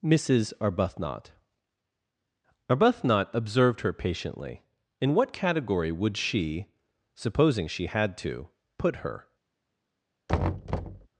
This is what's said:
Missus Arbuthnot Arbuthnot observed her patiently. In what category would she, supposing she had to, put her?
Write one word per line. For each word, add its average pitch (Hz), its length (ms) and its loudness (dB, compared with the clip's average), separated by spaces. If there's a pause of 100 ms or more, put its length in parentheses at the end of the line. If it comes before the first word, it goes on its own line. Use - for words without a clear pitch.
Missus 143 560 2
Arbuthnot 90 680 -2 (1400)
Arbuthnot 127 680 4
observed 117 460 4
her 92 120 0
patiently. 71 680 -6 (360)
In 135 140 2
what 240 220 2
category 107 580 0
would 101 240 -2
she, 82 520 -4 (460)
supposing 113 540 0
she 87 200 -6
had 107 300 -2
to, 65 300 -8 (300)
put 175 200 -2
her? 53 320 -10 (1900)